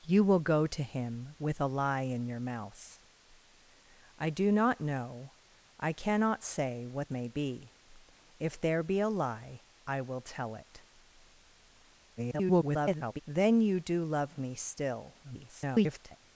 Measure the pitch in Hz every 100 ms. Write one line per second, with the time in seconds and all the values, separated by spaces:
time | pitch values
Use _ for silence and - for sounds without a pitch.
0 | 160 190 196 190 160 156 156 - 135 135
1 | 120 117 127 151 151 151 139 139 139 135
2 | 131 123 120 120 123 120 104 - - -
3 | - - - - - - - - - -
4 | - - 156 151 196 208 233 - 147 135
5 | 123 123 135 - - - - - 156 160
6 | 208 208 220 220 - - 131 120 123 131
7 | 143 127 120 147 143 120 131 - - -
8 | - - - - 160 - 160 165 165 196
9 | 208 208 135 113 131 127 - - - 139
10 | 127 127 - - 120 110 - - - -
11 | - - - - - - - - - -
12 | - - 120 202 190 180 143 147 147 156
13 | 117 147 - 147 208 233 220 185 165 170
14 | 160 151 147 - 127 127 - - 139 113
15 | - - 139 120 123 - 143 135 180 -
16 | - - -